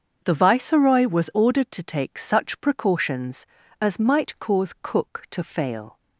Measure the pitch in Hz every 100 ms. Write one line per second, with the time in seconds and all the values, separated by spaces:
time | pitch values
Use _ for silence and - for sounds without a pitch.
0 | _ _ - 156 185 247 - 311 277 254
1 | 254 170 170 214 233 262 262 - - 156
2 | 135 - - - - - - - 202 175
3 | - 131 127 127 - _ _ _ 214 202
4 | 220 294 - - - 196 190 - - 196
5 | - - - - - - 135 113 110 _
6 | _